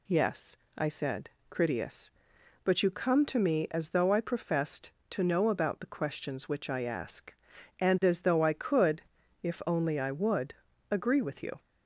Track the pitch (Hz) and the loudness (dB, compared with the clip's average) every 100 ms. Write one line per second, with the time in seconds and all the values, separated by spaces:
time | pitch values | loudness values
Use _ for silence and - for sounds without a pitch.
0 | - 170 120 - - - _ - 156 - | 2 2 2 -2 -14 -14 _ -4 -4 -2
1 | 143 107 - _ _ - 165 120 85 - | -4 -4 -8 _ _ -2 0 0 -4 -8
2 | - _ _ _ _ _ - 180 190 - | -16 _ _ _ _ _ 0 2 2 0
3 | 254 269 285 247 185 156 156 165 156 180 | 2 2 2 2 2 2 0 -4 -2 2
4 | 180 208 226 240 - 147 147 - - _ | 4 2 0 -6 0 0 0 -6 -12 _
5 | _ - 180 175 220 185 160 - - - | _ -2 0 2 2 2 -2 -2 -12 -6
6 | 151 - - 131 - 147 - 131 120 104 | -6 -4 -8 -8 -6 -6 -4 -4 -2 -4
7 | 85 - - _ _ - - - 185 185 | -8 -12 -14 _ _ -20 -20 0 2 4
8 | 190 170 185 165 156 156 - 277 170 156 | 4 4 2 4 2 0 0 4 4 2
9 | _ _ _ _ 170 - - 170 165 151 | _ _ _ _ -6 -4 -2 0 0 0
10 | 135 143 214 180 135 - _ _ _ 202 | -2 -2 0 0 -2 -10 _ _ _ -2
11 | 233 285 165 - - - _ _ | 2 2 0 -6 -10 -10 _ _